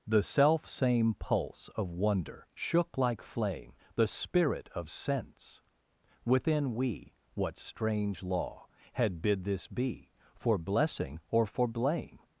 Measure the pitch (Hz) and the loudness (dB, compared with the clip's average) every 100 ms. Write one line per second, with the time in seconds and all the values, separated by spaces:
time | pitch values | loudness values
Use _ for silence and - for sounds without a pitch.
0 | - 107 - - 147 160 - - 127 120 | 4 2 4 4 4 4 -2 -2 2 4
1 | 113 104 - 104 71 - - - 95 85 | 2 0 0 0 0 -10 -10 -4 -4 0
2 | 104 101 80 - - - - 165 170 - | 2 2 -2 -10 -18 -10 0 0 0 0
3 | 123 113 - - 107 76 58 - - - | 0 -2 -6 -2 -2 -2 -10 -20 -8 0
4 | 113 - - 180 156 78 - - 85 - | 0 0 -2 0 2 0 -4 -8 -6 -6
5 | - 135 - _ - - _ _ _ _ | -2 -2 -4 _ -20 -20 _ _ _ _
6 | _ _ - 127 160 151 139 113 131 76 | _ _ 0 2 2 0 0 0 -2 -4
7 | - _ _ - 92 - - - 110 107 | -10 _ _ -2 -2 -4 -16 -4 0 0
8 | 104 95 92 90 67 - - _ - - | 0 -2 -2 -2 -2 -8 -20 _ -10 -2
9 | 110 85 104 98 92 98 - 107 131 76 | -2 0 0 0 0 -4 -4 -2 -2 -4
10 | - _ _ - 120 101 82 104 156 - | -12 _ _ -4 0 0 2 0 0 -2
11 | 69 76 _ 117 110 - 123 117 127 165 | -6 -6 _ 0 0 0 -2 0 0 -2
12 | - - _ _ | -6 -16 _ _